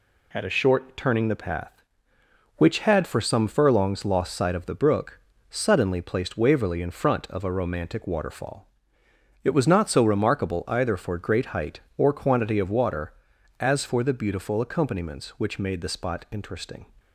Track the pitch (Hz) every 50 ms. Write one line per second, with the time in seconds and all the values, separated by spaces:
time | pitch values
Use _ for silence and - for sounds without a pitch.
0 | _ _ _ _ _ _ - 107 - 92 - - - 135 131 131 - - _ -
1 | - 139 117 110 113 110 104 - - - 85 73 - - _ _ _ _ _ _
2 | _ _ _ _ _ _ _ _ _ _ _ - 156 160 - - - - 208 196
3 | 170 - - 117 - - - 117 110 104 - - 147 143 123 101 95 98 98 -
4 | - 104 95 90 87 - - - 98 90 87 87 87 - 85 - 135 151 127 98
5 | - - - _ _ _ _ _ _ _ - - - - 214 156 107 95 92 87
6 | 87 - - 95 90 - - - 113 131 156 139 113 90 85 87 87 87 - -
7 | - 151 120 76 - - - 92 98 92 90 95 90 87 87 87 87 - - 113
8 | - 98 85 76 64 67 - - - - - - _ _ _ _ _ _ _ _
9 | _ _ _ _ _ _ _ _ _ 143 135 151 120 156 175 208 208 - - 143
10 | 117 107 104 101 104 113 143 - - 85 85 85 - - 120 120 131 120 101 87
11 | - - 90 85 - - 110 110 - - - 92 76 - - - _ _ _ -
12 | 135 143 143 - - 143 127 120 113 107 110 101 95 90 104 123 123 104 78 76
13 | 76 - - _ _ _ _ _ _ _ _ _ 120 131 143 143 - - - 120
14 | 120 143 131 120 110 101 95 95 - - 107 107 127 - - - 160 - 104 87
15 | 85 80 71 67 - - - _ 110 104 - - 101 95 95 87 85 85 - -
16 | - 90 85 87 - _ - 104 95 - 98 85 - - - - - _ _ -
17 | _ _